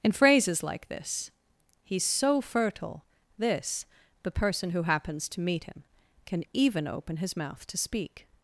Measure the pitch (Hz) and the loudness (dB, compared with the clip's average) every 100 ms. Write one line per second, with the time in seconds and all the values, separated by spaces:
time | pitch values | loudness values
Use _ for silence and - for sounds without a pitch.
0 | 214 - 277 277 185 165 156 - - - | 2 6 8 8 4 -2 -4 -8 -8 -10
1 | - - - _ _ _ _ _ _ 185 | -6 -8 -8 _ _ _ _ _ _ -2
2 | - - 269 285 - 233 220 - 160 151 | 0 2 4 2 2 0 0 -2 -10 -10
3 | _ _ _ - 226 175 - - - _ | _ _ _ -4 0 0 -2 -6 -8 _
4 | _ _ 185 - 202 - 170 175 165 151 | _ _ -4 0 0 0 -2 0 2 0
5 | - 156 - - 175 170 - - - _ | 0 -8 -6 -4 -2 -2 -6 -18 -20 _
6 | _ _ - 170 - - 269 190 147 - | _ _ -6 -6 -2 2 2 2 -4 -6
7 | - 160 185 - 147 - - - - 226 | -6 -4 -4 -4 -8 -10 -10 -6 -4 -4
8 | 170 - _ _ | -6 -12 _ _